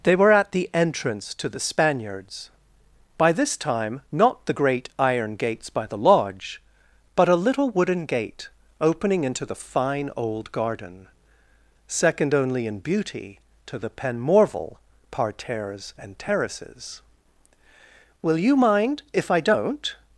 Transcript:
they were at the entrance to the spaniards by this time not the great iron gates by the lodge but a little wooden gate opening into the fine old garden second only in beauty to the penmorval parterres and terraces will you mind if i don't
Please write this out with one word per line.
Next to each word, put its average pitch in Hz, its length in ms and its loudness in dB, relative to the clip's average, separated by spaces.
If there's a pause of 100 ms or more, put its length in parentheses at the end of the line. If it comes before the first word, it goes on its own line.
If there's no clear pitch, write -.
they 180 120 6
were 196 160 6
at 202 200 4
the 180 220 -2
entrance 147 640 -2
to - 140 -8
the - 100 -10
spaniards 107 880 -2 (680)
by 165 140 6
this 254 240 -2
time 117 460 -4 (100)
not 214 360 2
the 151 60 -2
great 131 460 0
iron 123 380 0
gates 113 340 -6
by 110 180 -4
the 107 100 -8
lodge 104 640 2 (560)
but 180 100 6
a 180 80 6
little 262 360 0
wooden 180 340 0
gate 117 420 -6 (340)
opening 165 440 2
into 127 200 -4
the - 120 -8
fine 139 580 -2
old 110 380 -6
garden 104 560 -6 (800)
second 156 440 2
only 127 320 0
in 104 140 -6
beauty 120 640 -6 (260)
to 131 100 -12
the 110 140 -8
penmorval 131 840 0 (340)
parterres 107 880 -6
and 101 180 -16
terraces - 840 -6 (1200)
will 160 160 2
you 247 160 4
mind 240 480 2 (100)
if 190 200 0
i 175 80 4
don't 202 560 0 (200)